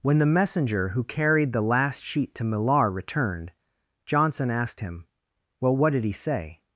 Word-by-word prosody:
When 145 +2 +4
the 150 - +4
messenger 150 - +1
who 125 +6 -2
carried 150 0 +1
the 115 - 0
last 125 +5 +1
sheet 140 -4 -3
to - - -7
Millar 115 +4 +2
returned, 95 - -4 0.6
Johnson 145 -3 +1
asked 120 0 -3
him, 85 -5 -10 0.5
'Well, 130 0 +2
what 155 +3 +4
did 130 -4 -1
he 110 - -1
say?' 85 - -5
130 Hz, 170 wpm, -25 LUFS, 105-150 Hz, 0.6 s, When